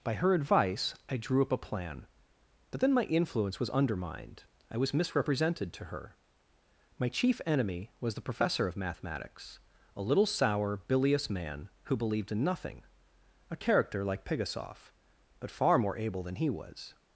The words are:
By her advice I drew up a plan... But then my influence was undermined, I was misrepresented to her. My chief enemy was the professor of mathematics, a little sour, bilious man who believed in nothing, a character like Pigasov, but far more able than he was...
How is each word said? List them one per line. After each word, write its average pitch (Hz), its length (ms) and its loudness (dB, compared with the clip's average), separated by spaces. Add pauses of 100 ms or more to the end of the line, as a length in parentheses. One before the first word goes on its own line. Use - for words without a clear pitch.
By 113 120 0
her 180 180 4
advice 143 600 2 (140)
I 131 80 -2
drew 131 240 2
up 135 100 2
a 131 60 4
plan... 82 500 -6 (640)
But - 80 -6
then 269 140 4
my 247 100 4
influence 120 560 0
was 110 120 0
undermined, 87 760 -2 (240)
I - 80 -6
was 135 160 0
misrepresented 147 800 0
to - 120 -10
her. 69 300 -12 (800)
My 127 120 0
chief - 360 2
enemy 107 540 0
was 117 160 -2
the 107 60 -6
professor - 440 0
of 90 120 -2
mathematics, 82 840 -8 (340)
a - 80 -8
little 143 240 4
sour, 104 520 0
bilious 135 520 2
man 85 380 -4 (200)
who 131 100 0
believed 107 340 0
in 110 140 2
nothing, 170 380 -4 (680)
a - 80 -8
character 123 480 2
like 95 180 0
Pigasov, - 680 -6 (480)
but 123 100 -8
far 156 260 4
more 104 200 2
able 98 260 -2
than 90 140 -6
he 151 120 0
was... - 440 -8 (220)